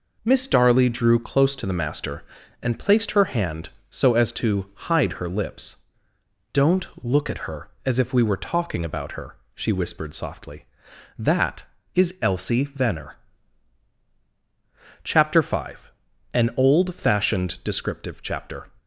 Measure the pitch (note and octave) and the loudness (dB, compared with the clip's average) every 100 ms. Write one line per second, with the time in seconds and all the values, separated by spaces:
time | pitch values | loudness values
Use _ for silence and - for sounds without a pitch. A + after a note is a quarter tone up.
0 | _ _ A3 C4 - B2+ B2 B2 B2+ A#2 | _ _ 2 2 4 4 6 6 2 2
1 | A#2 A#2 A#2 C#3 C3+ - G2 F2+ D2+ - | 4 2 2 2 2 0 -4 -2 -2 -4
2 | D2 D2 - - - _ A#2+ A2+ - G#3+ | -6 -8 -12 -20 -20 _ -4 -2 2 2
3 | - G#3 G3 A#2+ F2+ D#2 - - _ - | 4 0 2 0 -2 -4 -10 -16 _ 2
4 | C3 A#2 A#2 - A2+ G2+ F#2+ - - E3 | 4 4 2 0 0 0 -4 -16 -2 0
5 | G2+ - F2 F#2+ D#2+ - - - _ _ | 0 -2 -4 -4 -4 -6 -10 -12 _ _
6 | _ _ _ _ _ C#3 C#3+ F#3 - - | _ _ _ _ _ 2 2 2 -2 -10
7 | A#2 C#3+ C#3+ - - D#2 - _ - A#2+ | 0 0 0 -8 -8 -10 -12 _ -2 0
8 | A#2+ B2+ A2 G2 - E3+ E3+ E2+ E2 D#2 | 2 2 2 0 -2 -2 -2 -4 -4 -6
9 | D2 - C#2 - _ - - F#2 F2 - | -8 -10 -12 -16 _ -6 -2 0 -2 -4
10 | D#2 - D#2 - - D2 _ _ - - | -6 -6 -6 -10 -14 -16 _ _ -20 -20
11 | - - A2 F3+ E2 - - _ _ - | -20 -6 -2 0 0 -4 -18 _ _ 2
12 | F#3 - A2 F#2 - A#2+ C#3+ - B2 E2 | 2 2 -2 0 0 0 -2 -2 -2 -2
13 | C#2+ - _ _ _ _ _ _ _ _ | -10 -18 _ _ _ _ _ _ _ _
14 | _ _ _ _ _ _ _ _ - - | _ _ _ _ _ _ _ _ -20 -16
15 | - D#3+ D3+ E3+ D3 E2 C2 - - _ | -2 0 4 2 2 -4 -6 -16 -20 _
16 | _ _ _ A#2+ A#2 - C3+ D3+ F3+ - | _ _ _ 0 0 2 4 4 2 -2
17 | B2 G#2 - G2 F2+ - - - - F2 | 0 0 0 0 -2 -4 -4 -4 -4 -6
18 | - D#2+ - D2 - C#2+ - _ | -10 -10 -8 -8 -8 -14 -14 _